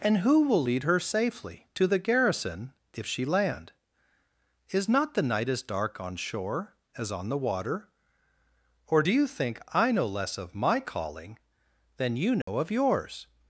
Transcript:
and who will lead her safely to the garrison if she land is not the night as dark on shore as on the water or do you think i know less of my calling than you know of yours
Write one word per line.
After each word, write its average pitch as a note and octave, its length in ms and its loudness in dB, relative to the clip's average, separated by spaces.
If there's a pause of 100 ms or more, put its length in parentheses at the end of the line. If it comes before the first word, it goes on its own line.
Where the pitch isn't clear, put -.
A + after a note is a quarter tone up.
and G#3+ 180 4
who C#4+ 280 6
will G3+ 160 4
lead B2+ 220 0
her F3 140 2
safely G#3+ 760 -4
to F#3 120 2
the F#3 140 2
garrison E3+ 720 0 (200)
if A2 120 -6
she B2+ 200 -4
land D3 480 0 (960)
is F#3+ 180 0
not C#4+ 260 2
the G3+ 80 0
night A#2 280 0
as B2+ 120 -2
dark G#2 380 -4
on F#2 160 -6
shore A2 600 -6 (200)
as G#2+ 160 -6
on F#2+ 180 -6
the C#3 80 -2
water B2 520 -4 (1000)
or D#3 140 4
do E3 100 2
you C#4+ 140 4
think A#2+ 340 -4 (140)
i G#3+ 160 4
know F#3+ 160 2
less G2 320 -4
of F2+ 160 -10
my D3 260 0
calling D#2+ 600 -8 (560)
than B2 220 -2
you A3 180 2
know A2 240 -2
of E3 100 -2
yours A3 560 0 (240)